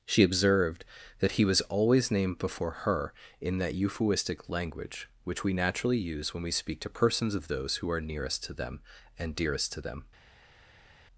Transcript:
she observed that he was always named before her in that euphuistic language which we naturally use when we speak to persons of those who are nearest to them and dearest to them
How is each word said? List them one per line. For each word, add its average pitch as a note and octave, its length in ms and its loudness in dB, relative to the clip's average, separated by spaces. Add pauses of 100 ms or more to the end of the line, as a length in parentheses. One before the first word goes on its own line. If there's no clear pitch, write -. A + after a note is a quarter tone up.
she - 180 6
observed F#2 600 4 (360)
that - 140 2
he G#2+ 120 6
was F#2+ 160 4
always A#2 500 2
named F#2+ 280 0
before E2+ 320 -4
her E2 420 -2 (260)
in F#2 200 -2
that F2 160 -2
euphuistic G2 760 0
language F2 580 -6 (160)
which - 200 -4
we G2 100 2
naturally F#2 440 0
use D#2+ 360 -4
when E2+ 100 -6
we E2+ 80 -4
speak - 300 -4
to - 80 -8
persons A2+ 460 2
of - 120 -4
those C2+ 300 -2
who F2 140 -2
are E2 100 0
nearest D2+ 440 -4
to - 80 -10
them C2+ 280 -6 (380)
and D#2+ 160 -4
dearest D2+ 380 0
to D#2 80 -8
them C#2 260 -8 (1120)